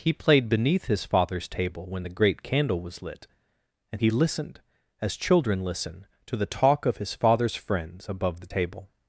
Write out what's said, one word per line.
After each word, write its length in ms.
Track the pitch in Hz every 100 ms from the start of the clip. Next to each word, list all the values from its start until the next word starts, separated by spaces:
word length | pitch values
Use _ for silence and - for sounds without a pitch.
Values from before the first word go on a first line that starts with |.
He 120 | 160
played 360 | 160 - 147 113
beneath 360 | 110 123 185
his 200 | - 104
father's 420 | - 98 90 90 -
table 380 | - 90 -
when 200 | 92 92
the 120 | 90
Great 260 | 90 104 90
Candle 380 | - 135 143 87
was 220 | 87 -
lit, 260 | 85 78 - _ _ _ _ _ _
and 100 | 104
he 120 | 110
listened 500 | 113 160 - 151 - _ _ _ _
as 160 | 107 -
children 460 | - 180 117 95
listen 420 | 92 87 85 85 - _ -
to 100 | 110
the 80 |
talk 400 | 104 - 135 143
of 120 | 131 -
his 180 | 104
father's 400 | - 113 113 117
friends 520 | - - 95 82 90 -
above 340 | 95 95 87
the 120 | 90
table. 400 | 101 87 95 - _